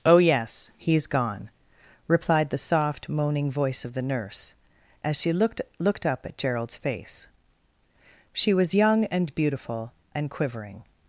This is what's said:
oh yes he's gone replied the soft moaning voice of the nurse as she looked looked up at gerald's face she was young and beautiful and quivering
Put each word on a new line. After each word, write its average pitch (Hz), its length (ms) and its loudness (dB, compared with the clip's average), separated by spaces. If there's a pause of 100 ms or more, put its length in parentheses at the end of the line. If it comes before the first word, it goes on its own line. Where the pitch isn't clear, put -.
oh 170 140 8
yes 151 600 2
he's 160 280 0
gone 107 460 -2 (560)
replied 160 420 2
the - 80 -2
soft 151 500 0
moaning 147 440 -2
voice 135 340 0
of 123 80 -10
the 127 80 -4
nurse 127 540 -6 (480)
as 151 180 0
she 170 100 0
looked 208 300 0 (160)
looked 190 300 0
up 135 180 -4
at - 140 -12
gerald's 120 380 -4
face - 520 -6 (1040)
she - 180 2
was 185 240 2
young 214 320 4
and 175 300 -2
beautiful 123 560 -2 (220)
and 147 160 -4
quivering 113 540 -6 (240)